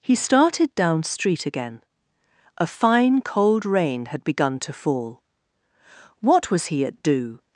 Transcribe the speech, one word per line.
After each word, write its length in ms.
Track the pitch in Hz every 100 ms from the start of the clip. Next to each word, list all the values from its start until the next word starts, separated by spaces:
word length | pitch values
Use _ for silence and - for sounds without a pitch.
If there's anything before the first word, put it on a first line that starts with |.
He 140 | -
started 580 | 247 - 262 320 - 320
down 300 | - 175 160
street 420 | 160 - 202 165
again. 360 | 147 135 120 113 _ _ _ _ _ _ _ -
A 80 |
fine 560 | 165 - 226 233 254 262
cold 440 | - 208 208 220
rain 420 | 208 196 160 123 120
had 160 | 147
begun 360 | - 147 139 131
to 120 | -
fall. 480 | - 156 131 117 117 _ _ _ _ _ _ _ - - _
What 280 | 226 349 -
was 180 | 180 -
he 160 | 147
at 180 | 131 -
do? 380 | 151 135 120 113 _